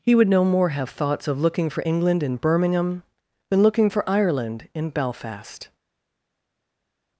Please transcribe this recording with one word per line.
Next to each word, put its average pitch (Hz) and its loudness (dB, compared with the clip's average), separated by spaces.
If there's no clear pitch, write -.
He 240 4
would 226 4
no 185 4
more 185 2
have 139 -4
thoughts - -4
of 139 -2
looking 165 0
for - -6
England 170 0
in 127 -2
Birmingham 175 0
than 196 4
looking 214 4
for - -2
Ireland 143 -2
in 156 -4
Belfast. 120 -8